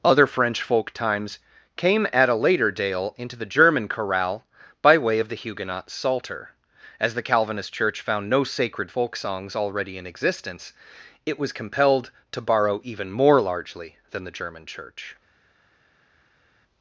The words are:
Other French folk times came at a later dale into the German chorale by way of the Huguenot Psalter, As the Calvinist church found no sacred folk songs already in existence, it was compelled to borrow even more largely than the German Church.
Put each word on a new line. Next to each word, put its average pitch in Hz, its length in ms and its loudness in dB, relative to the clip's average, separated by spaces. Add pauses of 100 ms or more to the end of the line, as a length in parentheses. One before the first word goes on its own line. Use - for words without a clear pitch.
Other 139 220 6
French 120 380 -2
folk 113 280 0
times 104 460 -4 (380)
came 202 360 0
at 127 180 6
a 120 60 2
later 123 360 2
dale 95 460 -2
into 120 180 -10
the 117 100 -8
German 143 420 4
chorale 98 580 -2 (360)
by 156 160 8
way 113 220 2
of 110 100 0
the 113 80 -6
Huguenot 95 560 -8
Psalter, - 640 -4 (480)
As 113 160 0
the 120 80 -4
Calvinist 107 500 0
church 107 280 -2
found 104 280 -4
no 135 140 2
sacred 113 480 -4
folk 120 260 -4
songs 98 400 -8
already 98 420 -4
in 90 80 -12
existence, 95 680 -6 (520)
it 156 140 -4
was 143 140 -4
compelled 135 580 2 (220)
to 127 80 -6
borrow 104 420 2
even 98 300 -10
more 135 280 6
largely 87 560 -6 (140)
than 95 140 -8
the 87 80 -12
German 82 340 -12
Church. - 480 -16 (1700)